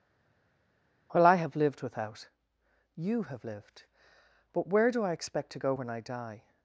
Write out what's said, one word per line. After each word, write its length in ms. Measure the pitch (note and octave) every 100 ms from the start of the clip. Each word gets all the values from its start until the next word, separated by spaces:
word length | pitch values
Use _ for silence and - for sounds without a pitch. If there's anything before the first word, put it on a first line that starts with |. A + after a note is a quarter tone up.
| _ _ _ _ _ _ _ _ _ _ _
Well, 140 | E3+ E3+
I 80 |
have 220 | F#3 D#3+ D3+
lived 260 | D3+ -
without" 460 | B2+ - G#2+ - - _ _ _ _ _ _
"You 280 | - F3 A#3
have 220 | D3+ C3
lived, 440 | A#2 G#2 - - - _ _ _ _ _ _
but" 160 | F3 E3
where 240 | G3+ A#3+
do 100 | A#3+
I 100 | G3
expect 380 | D#3+ - D#3 -
to 60 | C#3+
go 160 | C#3
when 160 | C3+ A#2+
I 120 | A#2
die? 460 | A2 B2 A#2 G#2+ _ _